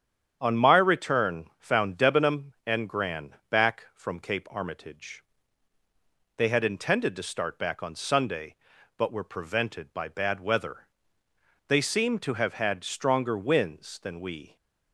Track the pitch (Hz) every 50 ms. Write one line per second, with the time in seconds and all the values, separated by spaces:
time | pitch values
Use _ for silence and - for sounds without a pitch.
0 | _ _ _ _ _ _ _ _ 131 120 117 117 120 135 160 180 190 185 175 -
1 | - - 139 127 110 95 87 80 78 - _ _ - - 127 113 104 98 90 87
2 | 127 135 135 151 151 147 151 147 139 139 _ _ _ 113 113 113 113 101 - 104
3 | 101 92 82 78 76 69 - _ _ _ - 110 110 113 - - - - _ _
4 | - 104 90 85 - - 104 92 _ - - 107 92 85 78 - - 80 73 76
5 | - - - - _ _ _ _ _ _ _ _ _ _ _ _ _ _ _ _
6 | _ _ _ _ _ _ _ - 117 110 120 117 113 107 101 92 - - 180 240
7 | 240 - 92 92 90 - - - 87 85 - _ 95 87 80 - - 82 80 -
8 | - - 139 139 135 104 90 80 78 76 _ _ _ _ _ - - _ _ _
9 | 117 - 120 107 92 _ - 95 85 80 98 113 117 110 - 87 78 _ _ 87
10 | 82 80 _ 98 98 101 101 95 90 101 113 110 90 76 - - _ _ _ _
11 | _ _ _ _ _ _ _ _ _ _ _ _ _ _ 143 143 135 - - 214
12 | 226 240 240 202 - 143 120 104 117 98 - - 113 104 98 90 - - - -
13 | - 139 131 131 123 120 113 101 95 123 160 151 104 82 76 - - - - -
14 | - 101 87 85 92 92 85 76 71 69 _ _ _ _ _ _ _ _